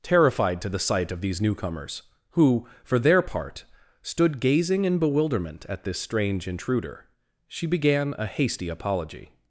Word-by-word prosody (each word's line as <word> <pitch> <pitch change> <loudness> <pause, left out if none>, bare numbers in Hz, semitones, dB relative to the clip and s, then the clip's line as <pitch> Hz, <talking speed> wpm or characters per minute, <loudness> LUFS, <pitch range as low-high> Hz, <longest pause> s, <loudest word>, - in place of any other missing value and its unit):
Terrified 135 - +4
to 100 - -5
the 100 0 -4
sight 90 -2 0
of 90 -1 -7
these 95 -2 -3
newcomers, 95 -8 -3 0.3
who, 125 -8 +4 0.2
for 125 -2 +1
their 165 +9 +6
part, 180 - -8 0.4
stood 170 -5 +1
gazing 170 +10 +2
in 180 -1 +2
bewilderment 140 - 0
at 95 -2 -8
this 95 -2 -4
strange 100 -5 -2
intruder, 115 +7 -4 0.4
she 170 - -6
began 145 -4 +2
a 110 - -3
hasty 105 - -2
apology. 85 -1 -5
115 Hz, 150 wpm, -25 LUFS, 95-155 Hz, 0.4 s, their